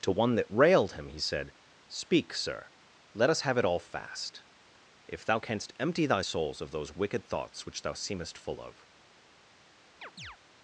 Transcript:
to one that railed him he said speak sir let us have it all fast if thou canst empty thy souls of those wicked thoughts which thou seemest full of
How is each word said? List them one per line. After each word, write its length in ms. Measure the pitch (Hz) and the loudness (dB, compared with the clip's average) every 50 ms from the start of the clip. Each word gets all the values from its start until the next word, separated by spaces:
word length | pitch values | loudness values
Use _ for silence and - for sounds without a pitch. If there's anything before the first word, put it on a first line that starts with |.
to 100 | - 104 | 2 2
one 240 | 90 92 113 123 120 | 2 4 4 4 4
that 120 | 104 - - | 2 0 0
railed 440 | 95 113 143 170 190 160 110 90 - | 4 6 8 8 8 6 4 2 -2
him 160 | 76 71 71 | -10 -10 -10
he 100 | 69 78 | -6 -6
said 320 | - - 85 73 69 71 - - - - - - - | -4 -2 -2 -2 -4 -6 -12 -20 -20 -20 -20 -20 -20
speak 460 | - - - - - - 185 - - - | -12 -10 -10 -2 2 2 2 2 0 -6
sir 340 | - - 80 65 53 - - - - - - - - - - - | -6 -4 -4 -6 -8 -10 -16 -20 -20 -20 -20 -20 -20 -20 -14 2
let 160 | 101 117 143 | 2 4 4
us 120 | 160 - | 4 2
have 160 | - 143 123 | 0 2 2
it 80 | 123 104 | 4 4
all 140 | 90 87 85 | 4 2 2
fast 640 | - - - - 52 - - - - - - - - - - - - - - - - - - - - | -2 -6 -10 -8 -8 -8 -10 -8 -10 -10 -12 -14 -20 -20 -20 -20 -20 -20 -20 -20 -20 -20 -20 -20 -12
if 180 | - - - - | -12 -12 -6 0
thou 140 | - 110 | 2 2
canst 360 | 113 - - 110 101 - - - - | 2 2 -2 -4 -4 -4 -8 -6 -2
empty 260 | 123 170 170 - 160 | -2 -2 0 0 2
thy 160 | 131 120 98 | 4 2 2
souls 420 | 90 - - 90 78 73 67 - | 2 0 0 0 0 0 -2 -6
of 100 | 82 69 | -8 -6
those 240 | 76 78 73 69 - | -4 -6 -6 -6 -2
wicked 320 | 82 101 101 - 117 - | -2 -2 0 0 -4 -4
thoughts 400 | - 90 78 64 - - - - | -2 -4 -4 -4 -6 -10 -12 -12
which 160 | - - - | -10 -12 -6
thou 100 | - 78 | -6 -6
seemest 440 | 71 - - - 104 90 82 - - | -6 -6 -6 -6 -6 -6 -6 -8 -10
full 240 | - - - 71 60 | -10 -8 -8 -8 -8
of 260 | 60 60 - - - _ - - - - - - - - - - - - - - - - - - - - - - - - - - 1077 1077 - - - - - - | -10 -14 -16 -18 -20 _ -20 -20 -20 -20 -20 -20 -20 -20 -20 -20 -20 -20 -20 -20 -20 -20 -20 -20 -20 -20 -20 -18 -18 -18 -16 -16 -16 -16 -16 -18 -20 -20 -20 -20